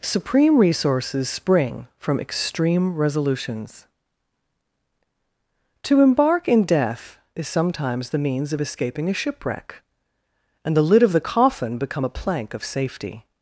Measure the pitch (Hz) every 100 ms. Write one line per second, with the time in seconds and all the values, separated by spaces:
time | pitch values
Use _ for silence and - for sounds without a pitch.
0 | - 202 - 269 302 294 185 160 147 127
1 | - 135 127 - - 185 127 110 123 _
2 | - 139 - - - - 165 175 185 165
3 | 151 147 143 131 - 110 107 - _ _
4 | _ _ _ _ _ _ _ _ _ _
5 | _ _ _ _ _ _ _ _ - 277
6 | 277 254 294 339 - 233 180 156 117 123
7 | - - _ - 151 165 175 165 135 123
8 | 123 147 143 131 143 147 147 - 123 135
9 | 165 196 285 285 131 110 - - _ _
10 | _ _ _ _ _ _ - 156 156 220
11 | 233 165 - 226 254 - 113 120 135 139
12 | 131 - - 160 107 113 - 139 135 -
13 | 98 117 _ _